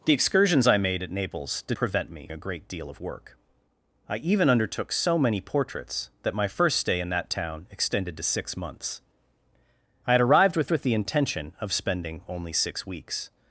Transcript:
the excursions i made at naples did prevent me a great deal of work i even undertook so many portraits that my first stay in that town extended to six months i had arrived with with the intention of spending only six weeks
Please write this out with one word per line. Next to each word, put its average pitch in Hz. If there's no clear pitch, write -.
the 156
excursions 175
i 117
made 95
at 87
naples 90
did -
prevent 95
me 73
a 80
great 87
deal 80
of 71
work -
i 104
even 175
undertook 113
so 170
many 113
portraits -
that 101
my 104
first 165
stay 90
in 87
that 87
town 82
extended 90
to -
six -
months -
i 123
had 123
arrived 165
with 156
with 156
the 123
intention 104
of 101
spending 82
only 87
six -
weeks -